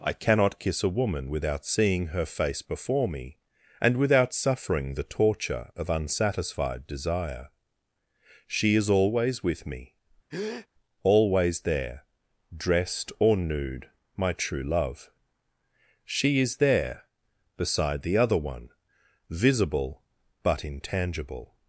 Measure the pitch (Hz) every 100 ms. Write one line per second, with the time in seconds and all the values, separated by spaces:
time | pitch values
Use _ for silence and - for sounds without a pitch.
0 | 76 - - 107 101 - 98 - 98 95
1 | 120 76 65 76 76 73 - - 107 90
2 | 85 87 82 - 76 - - - - 139
3 | 117 71 64 - _ _ _ _ 117 123
4 | 139 135 127 - 135 127 - 78 67 69
5 | - - 107 104 - 62 60 - 85 80
6 | 78 - 107 95 85 - 69 62 69 71
7 | 78 87 82 62 67 _ _ _ _ _
8 | _ _ _ - _ - 107 107 104 98
9 | 98 117 123 123 90 78 73 64 62 _
10 | _ _ _ 175 214 240 - _ _ _
11 | 95 104 107 95 87 85 87 73 62 62
12 | _ _ _ _ _ 80 90 87 90 -
13 | - - 107 101 85 73 67 64 - _
14 | _ - 92 85 - 73 67 85 69 -
15 | - _ _ _ _ _ _ _ _ _
16 | - - 139 139 127 - 143 110 65 -
17 | _ _ _ _ _ - 87 - 76 71
18 | 82 101 117 92 73 60 60 _ _ _
19 | _ _ _ 80 123 127 87 76 65 -
20 | _ _ _ _ 87 78 73 71 - 98
21 | 90 80 71 64 57 _